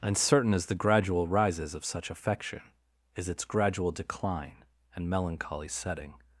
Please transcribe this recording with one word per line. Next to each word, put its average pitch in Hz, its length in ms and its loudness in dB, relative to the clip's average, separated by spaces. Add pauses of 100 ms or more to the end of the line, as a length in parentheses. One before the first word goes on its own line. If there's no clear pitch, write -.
And 101 140 2
certain 123 360 4
as 90 120 2
the - 100 -2
gradual 92 520 4
rises 87 480 2
of 78 100 -10
such - 240 -6
affection - 520 -4 (540)
is 90 140 -4
its - 160 -6
gradual 98 460 2
decline 82 760 -6 (300)
and 87 140 -4
melancholy 82 580 -2
setting. 76 480 -8 (240)